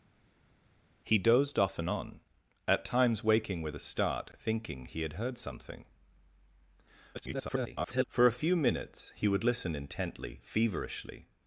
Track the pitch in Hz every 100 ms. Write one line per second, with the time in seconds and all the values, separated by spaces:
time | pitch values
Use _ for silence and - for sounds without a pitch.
0 | _ _ _ _ _ _ _ _ _ _
1 | - 110 110 123 143 - 98 - 85 101
2 | 57 - _ _ _ _ - 98 - 123
3 | 127 110 110 110 - 87 80 71 - -
4 | 95 62 - - - 110 113 65 64 82
5 | 80 78 123 120 - 62 - - - _
6 | _ _ _ _ _ _ _ _ _ -
7 | - - - 139 - 131 120 117 82 -
8 | 131 - 123 117 160 180 135 78 - -
9 | - - 104 98 113 120 87 76 71 -
10 | 90 - 62 58 - 110 113 85 64 -
11 | - 55 - _